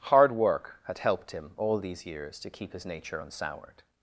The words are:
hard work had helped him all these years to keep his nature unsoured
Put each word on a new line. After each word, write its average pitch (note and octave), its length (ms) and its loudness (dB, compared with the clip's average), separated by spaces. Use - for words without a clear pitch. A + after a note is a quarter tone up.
hard C#3 260 8
work G#2+ 540 0
had F#2 120 -6
helped - 340 0
him D#2 260 -10
all G#2+ 220 0
these F#2 260 -8
years D2+ 340 -10
to - 100 -14
keep - 240 -12
his F2+ 120 -12
nature E2 360 -8
unsoured - 640 -10